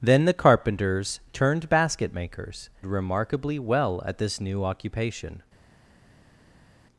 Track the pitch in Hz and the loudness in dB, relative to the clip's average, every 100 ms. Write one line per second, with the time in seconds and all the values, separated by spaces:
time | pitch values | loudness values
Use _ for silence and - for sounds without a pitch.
0 | 117 135 165 - 147 117 - 101 98 95 | 6 6 6 6 6 6 4 -2 0 -2
1 | 101 - - - 135 160 160 160 160 - | -4 -10 -14 0 0 0 2 2 2 -2
2 | 104 87 87 - 92 - - _ 95 98 | -4 -4 -8 -10 -14 -14 -18 _ -4 -4
3 | 92 95 110 139 143 147 113 131 127 92 | -2 -2 -2 -4 -4 -6 0 2 2 -2
4 | - 95 107 - 95 98 95 95 107 117 | -6 -4 -4 -4 -4 -2 -2 -4 -6 -4
5 | 113 - 78 78 _ _ _ _ _ _ | -6 -6 -12 -14 _ _ _ _ _ _
6 | _ _ _ _ _ _ _ _ _ | _ _ _ _ _ _ _ _ _